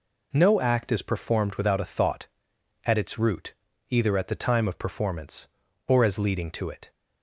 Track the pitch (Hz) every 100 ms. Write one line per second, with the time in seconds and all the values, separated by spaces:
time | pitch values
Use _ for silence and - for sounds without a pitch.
0 | _ _ _ 139 185 214 127 120 - 110
1 | - 110 - 113 101 - 104 98 92 -
2 | 92 - - _ _ _ _ _ - 107
3 | 98 - 113 90 - _ _ _ _ 120
4 | 107 98 95 107 - 120 107 - 104 -
5 | 104 85 76 - - _ _ _ - 127
6 | 113 101 104 90 82 - 85 - - _
7 | _ _